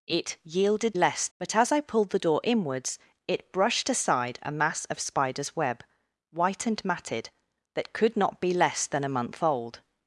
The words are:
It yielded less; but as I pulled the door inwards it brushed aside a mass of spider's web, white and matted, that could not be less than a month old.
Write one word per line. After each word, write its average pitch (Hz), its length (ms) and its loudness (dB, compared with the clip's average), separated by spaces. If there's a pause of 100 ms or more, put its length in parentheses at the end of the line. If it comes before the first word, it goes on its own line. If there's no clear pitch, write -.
It 160 360 -2
yielded 202 540 0
less; 165 340 2 (100)
but - 160 -8
as 233 160 4
I 294 80 4
pulled 220 300 0
the 202 100 0
door 160 240 2
inwards 156 560 -2 (280)
it - 260 -4
brushed 202 360 2
aside 127 540 0
a 147 80 -6
mass 160 340 -2
of - 140 -6
spider's 139 560 -2
web, 131 280 -2 (480)
white 175 360 0
and 214 160 -2
matted, 156 460 -6 (460)
that - 180 -6
could 226 240 2
not 196 240 0
be 180 120 0
less 170 340 2
than 143 180 -2
a 139 40 -2
month 123 320 -4
old. 123 400 -2 (260)